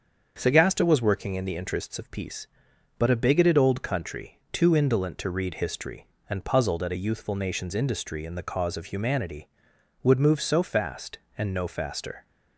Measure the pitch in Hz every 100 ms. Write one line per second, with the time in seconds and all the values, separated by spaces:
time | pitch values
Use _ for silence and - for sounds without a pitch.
0 | _ _ _ - 127 147 185 - 175 147
1 | 110 101 101 95 95 85 92 85 - -
2 | - - - - - _ _ _ _ _
3 | 117 120 120 156 170 151 131 127 - 90
4 | 80 60 - _ _ - 175 156 143 110
5 | 92 - 95 90 92 - 85 - 67 53
6 | - _ _ 95 - 131 110 85 87 90
7 | 101 110 - 98 95 87 90 101 139 107
8 | - 78 80 87 - 92 87 85 82 98
9 | 113 139 87 73 - _ _ _ _ _
10 | 127 131 147 151 - 156 175 110 87 -
11 | - - _ - 107 92 90 - 73 -
12 | - - _ _ _